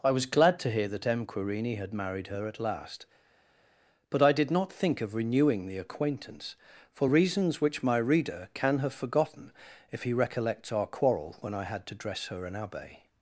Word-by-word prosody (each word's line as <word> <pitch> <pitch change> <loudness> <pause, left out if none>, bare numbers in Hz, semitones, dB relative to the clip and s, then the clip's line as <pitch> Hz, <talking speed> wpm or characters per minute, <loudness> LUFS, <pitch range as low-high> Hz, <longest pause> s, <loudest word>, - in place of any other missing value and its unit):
I 135 - +5
was 130 -1 +2
glad 165 +7 +6
to 130 - -1
hear 110 -2 0
that 105 +3 -7
M. 115 -2 0
Querini 105 +4 -3
had 95 +1 -8
married 95 -2 -5
her 100 +2 -5
at 110 - -10
last, 110 -1 -5 1.0
but 140 - 0
I 140 0 +10
did 150 0 +2
not 185 +3 +1
think 170 -8 0
of 110 -2 -5
renewing 115 -3 +2
the 95 0 -8
acquaintance, 140 +9 -5 0.4
for 140 - +1
reasons 175 +4 +4
which 150 0 +1
my 120 -2 +3
reader 120 - +1
can 135 +1 +2
have 135 -1 -2
forgotten 150 +3 -1 0.4
if - - -8
he 120 - 0
recollects 120 -2 -1
our - - 0
quarrel - - 0
when 105 - -7
I 100 -1 -4
had - - -7
to - - -9
dress - - -6
her 90 0 -8
an 90 - -8
abbé. 105 -1 -10
120 Hz, 195 wpm, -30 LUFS, 105-145 Hz, 1.0 s, I